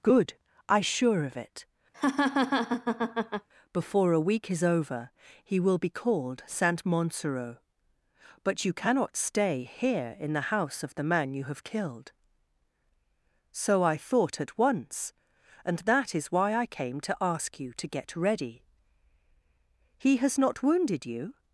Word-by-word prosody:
"Good; 225 -3 +6 0.3
I 205 +2 +6
sure 210 -2 +3
of 135 -3 -7
it; 475 0 -12 2.1
before 180 +1 +2
a 165 - +5
week 205 +5 0
is 180 -1 0
over 140 -8 0 0.3
he 190 -2 0
will 185 0 +4
be 180 - -2
called 155 - -2
Saint 175 0 +1
Monsoreau." 155 -8 -2 0.9
"But 195 +2 0
you 185 - +1
cannot 245 +9 +1
stay 190 - +1
here 205 - -2
in 150 0 -4
the 150 -1 -1
house 200 -10 -1
of 140 - -8
the 145 - -5
man 155 -4 +1
you 135 0 -5
have 145 +1 -10
killed." 180 - -6 1.4
"So 195 -3 +3
I 160 -3 +3
thought 245 +7 +1
at - - -6
once, 255 +5 +1 0.5
and 175 -2 -2
that 230 +5 +3
is 160 -1 -3
why 195 +4 +3
I 240 +1 +2
came 135 - -6
to - - -2
ask 175 -6 -1
you 125 -3 -9
to 170 +3 -8
get 135 +2 -7
ready." 165 - -1 1.3
"He 270 0 +5
has 275 +1 +1
not 265 0 +3
wounded 300 - +3
you?" 120 - -8
175 Hz, 145 wpm, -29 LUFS, 145-220 Hz, 2.1 s, Good